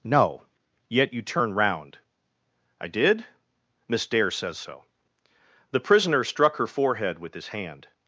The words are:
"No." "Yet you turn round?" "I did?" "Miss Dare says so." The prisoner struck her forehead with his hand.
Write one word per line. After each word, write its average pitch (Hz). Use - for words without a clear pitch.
"No." 110
"Yet 131
you 120
turn 110
round?" 92
"I 85
did?" 170
"Miss 117
Dare 107
says 87
so." -
The 127
prisoner 175
struck 147
her 120
forehead 110
with 82
his 87
hand. 85